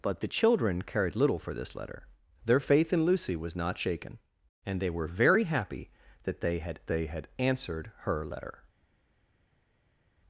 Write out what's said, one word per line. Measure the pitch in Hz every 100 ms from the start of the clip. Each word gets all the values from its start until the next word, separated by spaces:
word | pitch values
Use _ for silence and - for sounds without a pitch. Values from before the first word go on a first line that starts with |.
But | 101 92
the | -
children | - 226 226 110 87
cared | - 110 92
little | 104 139 87
for | -
this | 60 -
letter; | - - - - - _ _
their | 113 131
faith | - 143 160
in | -
Lucy | 160 185 -
was | 85 85
not | 85 87 90
shaken, | - 85 - - _ _ _ _
and | - 92
they | 92
were | 85 80
very | 87 131 202
happy | 185 151 101 65 - _ - -
that | - 87
they | 87 85
had | 82 80 -
they | 82 80
had | 78 - -
answered | 131 127 - 80 113 -
her | - 78
letter. | 78 67 - - _ _ _ _ _ _ _ _ _ _ _ _ _ _ _ _